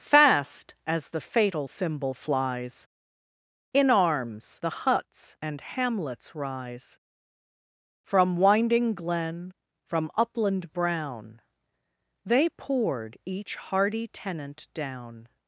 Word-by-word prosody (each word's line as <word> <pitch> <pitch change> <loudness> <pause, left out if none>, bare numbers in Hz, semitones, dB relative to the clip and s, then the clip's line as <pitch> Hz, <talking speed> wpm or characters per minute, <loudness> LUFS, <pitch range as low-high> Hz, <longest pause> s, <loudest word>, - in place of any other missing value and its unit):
Fast 255 - +6
as 160 -2 -2
the 160 - -4
fatal 185 - +1
symbol 150 -6 -3
flies, 130 -3 -3 0.9
In 275 -1 +6
arms 145 - +2
the - - 0
huts - - -1
and 150 -2 -6
hamlets 220 - -3
rise; 130 -4 -8 1.0
From 185 -2 +3
winding 225 +4 +5
glen, 170 0 -4 0.3
from 160 -2 -2
upland 205 -7 0
brown, 145 -11 -3 0.8
They 265 +8 +4
poured 140 - -3
each 190 +2 -5
hardy 205 +4 0
tenant 155 -9 -8
down. 120 -6 -8
165 Hz, 95 wpm, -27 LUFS, 135-205 Hz, 1.0 s, Fast